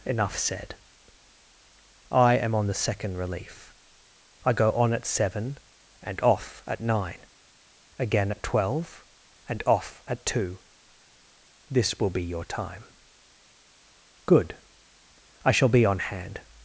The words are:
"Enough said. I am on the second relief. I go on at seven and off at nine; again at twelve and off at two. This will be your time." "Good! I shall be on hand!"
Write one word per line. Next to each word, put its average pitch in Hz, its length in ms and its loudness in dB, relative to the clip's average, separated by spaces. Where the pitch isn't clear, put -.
"Enough 113 320 -2
said. - 380 -6
I 123 240 6
am 113 200 0
on 104 120 0
the 98 60 -2
second 98 440 -4
relief. 90 560 -8
I 127 100 2
go 110 180 2
on 117 220 2
at - 120 -4
seven 110 520 -2
and - 200 -10
off - 440 0
at - 160 -8
nine; 110 440 -4
again 104 320 0
at 101 140 -6
twelve 117 600 -4
and 110 180 -6
off - 400 0
at - 180 -8
two. 95 360 -4
This 127 300 0
will 101 100 2
be 90 140 -2
your 85 220 -6
time." 95 400 -10
"Good! - 300 4
I 135 80 4
shall 123 180 4
be 117 160 6
on 98 140 2
hand!" 95 420 -10